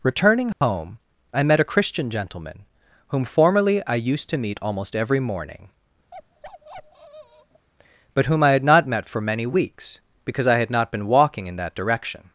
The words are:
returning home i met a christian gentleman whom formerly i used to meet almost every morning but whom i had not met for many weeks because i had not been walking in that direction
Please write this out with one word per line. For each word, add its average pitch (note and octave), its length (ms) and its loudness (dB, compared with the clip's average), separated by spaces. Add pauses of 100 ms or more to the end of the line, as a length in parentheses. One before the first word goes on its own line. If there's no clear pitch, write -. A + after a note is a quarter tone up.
returning A3+ 460 2
home G2+ 480 -4 (340)
i C#3 120 0
met D3+ 160 4
a D#3 120 0
christian E3+ 380 -2
gentleman G2 560 -8 (440)
whom C3+ 140 -2
formerly G3 640 4
i A#2+ 100 -2
used A#2+ 340 -2
to D#3+ 80 -2
meet G#2+ 220 -4
almost G2 360 -6
every A2+ 240 0
morning G2 480 -6 (2500)
but C3 140 0
whom D#3 140 0
i C#3+ 100 6
had C3+ 120 2
not D3 240 6
met A2+ 220 -4
for A2+ 100 -6
many A2 260 -2
weeks - 540 -4 (240)
because B2+ 240 -2
i A#2+ 100 6
had A2+ 120 0
not A#2 220 0
been G#2 160 -6
walking B2 400 2
in F2 100 -10
that F2 180 -6
direction A2+ 480 -4 (100)